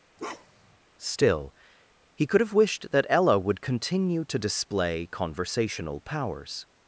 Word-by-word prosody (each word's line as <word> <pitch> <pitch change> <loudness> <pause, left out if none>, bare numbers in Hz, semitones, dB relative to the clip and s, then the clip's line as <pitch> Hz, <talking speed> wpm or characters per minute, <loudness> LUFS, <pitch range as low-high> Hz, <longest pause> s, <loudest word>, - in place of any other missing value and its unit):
Still, 70 -3 +1 0.6
he 150 - 0
could 200 - +4
have 230 -2 0
wished 215 -1 +3
that 140 -1 +3
Ella 175 - +6
would 100 +2 -2
continue 165 +7 -1
to 135 - -3
display 90 -6 -2
conversational 90 -3 -4
powers. - - -7
110 Hz, 115 wpm, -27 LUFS, -, 0.6 s, Ella